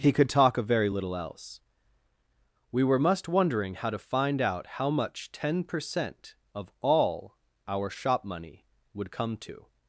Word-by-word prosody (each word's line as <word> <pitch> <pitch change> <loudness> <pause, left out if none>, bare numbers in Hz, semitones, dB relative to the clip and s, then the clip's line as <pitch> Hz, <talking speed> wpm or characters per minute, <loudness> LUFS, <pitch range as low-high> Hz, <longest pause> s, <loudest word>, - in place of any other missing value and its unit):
He 145 - +7
could 140 -2 +4
talk 130 -3 +6
of 120 - 0
very 110 -2 +3
little 95 -2 -3
else,"" 85 -4 -9 1.1
We 130 +2 +2
were 135 0 +5
must 180 +5 +2
wondering 135 - +2
how 115 +5 -4
to 105 - -5
find 135 +3 -1
out 90 -8 0
how 135 +2 -3
much 150 - -3
ten 160 +5 -2
per 165 -3 -4
cent, - - -6 0.2
of 100 -3 -10
all - - +2 0.3
our 100 0 -3
shop 130 -1 -1
money 85 -6 -11 0.3
would 100 -2 -8
come 115 -1 -4
to. - - -15
120 Hz, 170 wpm, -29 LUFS, 100-140 Hz, 1.1 s, He